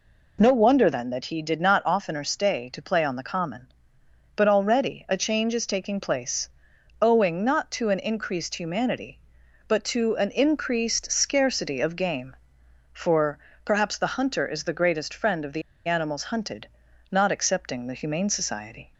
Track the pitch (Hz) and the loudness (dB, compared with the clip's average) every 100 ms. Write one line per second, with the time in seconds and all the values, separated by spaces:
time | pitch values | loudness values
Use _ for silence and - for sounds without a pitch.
0 | _ _ _ - 226 262 220 277 190 131 | _ _ _ 4 6 8 6 8 4 2
1 | 120 127 - 165 156 156 185 202 170 190 | -4 -6 -6 -6 -2 0 4 4 2 0
2 | - 151 143 - 202 143 123 - - 180 | -2 -6 -6 0 0 0 -6 -14 -2 0
3 | 151 127 131 185 170 110 - _ _ _ | 0 -2 -6 -4 -4 -8 -18 _ _ _
4 | _ - _ - 208 202 196 247 214 - | _ -20 _ 2 4 4 4 2 2 -6
5 | - 190 - 220 226 226 - 190 190 202 | -6 -4 -2 0 0 -2 -2 -4 -4 -6
6 | - 139 120 - - _ _ _ _ - | -2 -4 -2 -6 -8 _ _ _ _ 2
7 | 226 226 190 165 226 302 - - 226 190 | 4 6 4 2 2 0 -2 -4 0 0
8 | 214 220 - 180 - - 165 185 247 143 | -2 -4 -4 -6 -6 -8 -6 -2 -2 -2
9 | 110 - - - - _ _ 220 - 240 | -8 -18 -20 -20 -20 _ _ -2 0 0
10 | 226 - 202 - 294 302 - 233 226 - | 0 2 0 2 2 2 0 -2 0 -4
11 | - - - 277 269 - 151 131 160 170 | -4 -4 0 2 2 0 -4 -2 -2 -2
12 | 185 139 127 - _ _ - - _ - | -4 -4 -8 -18 _ _ -20 -20 _ -6
13 | 180 160 151 147 - _ - 208 208 - | 2 2 2 -2 -18 _ -2 0 0 -2
14 | 175 - 269 165 139 151 170 151 175 156 | -4 -2 -2 -2 -4 -4 -6 0 0 0
15 | 147 - 220 175 147 156 - _ 170 170 | -6 -2 -2 -2 -4 -8 -10 _ -2 -2
16 | 156 147 - 233 208 107 - _ _ - | -2 -4 -4 -6 -6 -10 -14 _ _ -20
17 | _ 190 196 156 - 185 - 127 123 127 | _ 0 2 0 0 -2 -4 -8 -8 -8
18 | 156 151 202 - - 104 107 113 - | -4 -2 -2 -2 -4 -6 -10 -16 -20